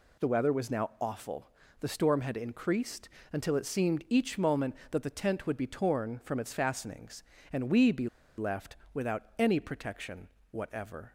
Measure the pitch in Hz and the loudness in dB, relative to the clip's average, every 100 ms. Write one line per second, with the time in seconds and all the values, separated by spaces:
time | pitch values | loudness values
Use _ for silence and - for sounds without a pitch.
0 | _ _ 139 117 139 135 123 117 107 - | _ _ 2 4 4 2 0 -2 -2 -2
1 | 110 107 - 76 - _ - - 143 - | -6 -6 -8 -8 -10 _ -20 -8 -8 2
2 | 156 147 135 113 120 - - 196 247 - | 2 4 0 -4 -6 -6 -2 0 -2 -10
3 | - - - 151 165 143 - 202 180 160 | -16 -20 -6 -2 2 0 0 2 2 2
4 | - 247 247 - 170 147 135 - - 156 | 4 2 2 0 2 4 0 -4 -4 -2
5 | 143 - 202 190 - 143 127 - 190 139 | -2 -2 0 0 -2 -2 -4 0 2 2
6 | 110 123 - 131 113 - 131 131 107 - | 0 -6 -4 -4 -2 0 0 0 -8 -12
7 | 113 - - - - 139 123 214 254 135 | -14 -18 -20 -20 -8 -4 2 6 6 4
8 | 120 _ _ - 107 98 - - - 143 | -2 _ _ -4 -2 -2 -6 -20 -10 -4
9 | 120 110 - - 226 170 - 139 113 - | -2 -4 -6 0 4 4 0 -8 -8 -8
10 | - 92 95 _ _ 113 101 113 107 82 | -10 -12 -14 _ _ -8 -6 -6 -8 -10
11 | - | -10